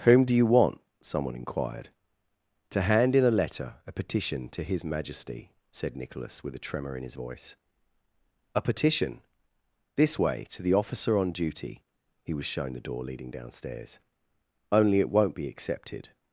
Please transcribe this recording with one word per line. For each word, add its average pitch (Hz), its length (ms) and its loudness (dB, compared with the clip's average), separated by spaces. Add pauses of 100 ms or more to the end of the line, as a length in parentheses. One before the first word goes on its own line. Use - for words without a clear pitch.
"Whom 127 220 10
do 123 100 2
you 120 120 6
want?" 110 340 4 (180)
someone 67 360 -2
inquired. 60 540 -6 (800)
"To 101 100 0
hand 113 340 4
in 135 80 6
a 117 140 4
letter, 67 380 -2 (100)
a 78 60 -12
petition, - 580 -4
to - 140 -8
His 85 200 -4
Majesty," 73 720 -8 (160)
said 69 260 -6
Nicholas, 64 480 -8
with 69 120 -8
a - 100 -10
tremor 69 320 -6
in 64 60 -8
his 62 100 -10
voice. 62 460 -12 (960)
"A 120 60 2
petition? 113 640 0 (720)
This 151 200 4
way, 65 340 -2
to - 120 -8
the 90 100 2
officer 104 460 0
on 92 140 0
duty" 78 500 -6 (400)
(he 82 100 -6
was 73 120 -4
shown 67 300 -4
the 60 120 -12
door 62 160 -6
leading 65 260 -10
downstairs), 60 720 -10 (720)
"only 104 300 6
it 67 100 2
won't 98 240 4
be 71 140 -6
accepted." - 640 -6 (220)